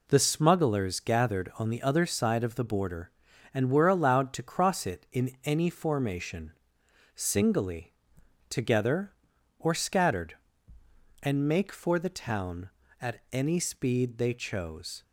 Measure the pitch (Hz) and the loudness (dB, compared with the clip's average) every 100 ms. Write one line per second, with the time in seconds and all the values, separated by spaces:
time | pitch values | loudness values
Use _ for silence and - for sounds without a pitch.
0 | _ 139 - - 156 185 139 104 95 90 | _ 2 4 2 4 4 2 2 -2 -4
1 | - 113 123 98 90 - 110 117 135 147 | 0 2 2 -2 -6 -4 -4 -2 0 0
2 | 175 - 117 117 117 110 113 101 95 85 | 0 0 0 0 -2 -2 -2 -2 -2 -6
3 | 87 _ _ - - 135 131 139 170 190 | -12 _ _ -20 -10 -2 2 4 4 4
4 | 143 127 131 - - - 185 - 95 90 | 4 4 2 -8 -8 0 0 0 -8 -10
5 | _ 127 127 - 151 151 170 - - 143 | _ -2 -2 -4 -2 0 0 -2 -2 0
6 | 120 90 - 87 78 _ _ _ _ _ | -2 -4 -8 -10 -12 _ _ _ _ _
7 | _ - - 202 220 180 95 82 - _ | _ -8 -2 2 4 2 -2 -6 -14 _
8 | _ - _ _ _ - 113 110 107 165 | _ -20 _ _ _ -4 2 2 4 0
9 | 202 _ _ _ _ _ 160 165 - 196 | -4 _ _ _ _ _ -2 -2 0 2
10 | 175 101 82 - _ _ - - - - | 2 2 -6 -14 _ _ -20 -20 -20 -20
11 | _ - 139 139 143 165 196 - 175 175 | _ -6 -2 0 2 0 0 -6 -2 -2
12 | 175 - - 107 90 87 92 _ _ _ | -2 -8 -6 -4 -4 -8 -12 _ _ _
13 | 123 - _ 127 139 175 - - 131 123 | -10 -10 _ -4 0 0 -2 -4 0 0
14 | 127 113 123 120 - 101 85 80 - - | -2 0 -2 -2 -6 -6 -6 -10 -12 -14
15 | _ | _